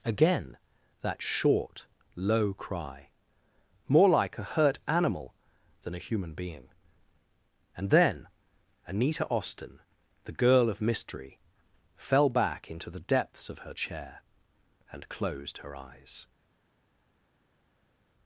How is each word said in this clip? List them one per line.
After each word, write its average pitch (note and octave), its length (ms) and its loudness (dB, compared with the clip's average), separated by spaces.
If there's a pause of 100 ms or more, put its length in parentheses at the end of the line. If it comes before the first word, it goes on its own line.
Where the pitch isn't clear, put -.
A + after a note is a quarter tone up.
Again A2+ 540 2 (460)
that F#2+ 180 -4
short, - 640 0 (300)
low G#2 380 0
cry, C#2+ 560 -8 (800)
more F3 220 8
like A#2 280 2
a A2 200 -6
hurt D3 300 4
animal C#3 480 0 (480)
than F2 120 -6
a F2 100 -8
human F#2 300 -4
being. E2 360 -8 (1040)
And G2 160 -2
then, C#3 360 4 (600)
Anita A#2+ 420 0
Austin, C#2 500 -4 (460)
the - 80 -10
girl B2 360 6
of G2+ 120 -4
mystery G#2+ 580 -2 (560)
fell C#3 340 2
back A2 400 0
into E2 220 -8
the F2+ 80 -10
depths - 500 -2
of - 100 -12
her - 140 -12
chair, D2+ 500 -10 (720)
and C#2+ 160 -12
closed D2 520 -6
her C#2+ 160 -12
eyes. - 500 -14 (2000)